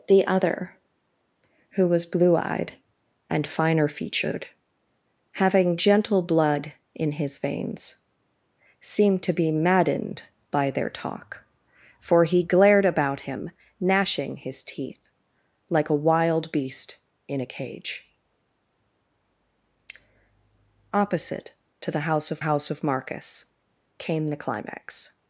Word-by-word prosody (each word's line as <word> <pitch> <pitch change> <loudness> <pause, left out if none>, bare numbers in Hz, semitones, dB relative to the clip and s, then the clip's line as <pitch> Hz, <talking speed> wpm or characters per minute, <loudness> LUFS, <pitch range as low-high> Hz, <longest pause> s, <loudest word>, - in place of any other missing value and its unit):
The 195 -1 +7
other, 185 0 -1 1.0
who 185 -2 +3
was 170 -1 +2
blue 175 0 +4
eyed - - -4 0.5
and 150 - 0
finer 160 -1 +2
featured, 150 - -2 0.9
having 190 -3 +3
gentle 205 +2 +4
blood 155 -3 +1 0.2
in 155 -2 -2
his 145 -2 -3
veins, - - -4 0.7
seemed 205 - +3
to 180 - +2
be 165 -1 +1
maddened 170 +1 +1 0.3
by 140 -1 0
their - - -3
talk, - - -10 0.5
for 170 0 +5
he 180 +2 +3
glared 200 +3 +6
about 145 -6 +1
him, 135 +5 -8 0.3
gnashing 190 +1 +2
his - - -5
teeth - - -9 0.6
like 155 -3 +1
a 150 -1 +1
wild 165 0 +2
beast 130 -3 -2 0.3
in 140 - -4
a 125 - -4
cage. - - -8 2.9
Opposite 200 -5 -1 0.2
to - - -5
the 155 -2 -2
house 155 0 0
of 155 -1 -6
house 150 -1 0
of 155 - -7
Marcus 130 -4 -2 0.5
came 155 -2 -3
the 145 - -4
climax. - - -3
165 Hz, 115 wpm, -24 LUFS, 150-185 Hz, 2.9 s, The